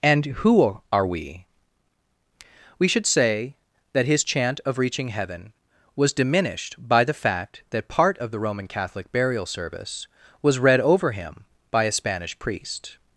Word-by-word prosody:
And 150 0 +5
who 145 - +3
are 100 -1 +3
we 90 0 -8 1.3
we 185 - +5
should 215 +4 +1
say 115 +4 +3 0.4
that 130 -3 +2
his 150 -1 +3
chant 130 -2 -1
of 135 -1 -2
reaching 125 0 -2
heaven 100 -1 -8 0.4
was 140 0 +2
diminished 150 +6 0
by 120 0 +4
the 150 - -2
fact - - -3
that - - -5
part 175 +3 +3
of 120 -2 -7
the 110 - -7
Roman 105 -2 -5
Catholic - - -7
burial 125 -5 0
service - - -8 0.4
was 145 -3 +3
read 130 0 +7
over 170 +2 +4
him 85 -7 -12 0.3
by 115 -1 +3
a 110 - 0
Spanish 90 -5 -3
priest? - - -8
125 Hz, 155 wpm, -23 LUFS, 105-145 Hz, 1.3 s, read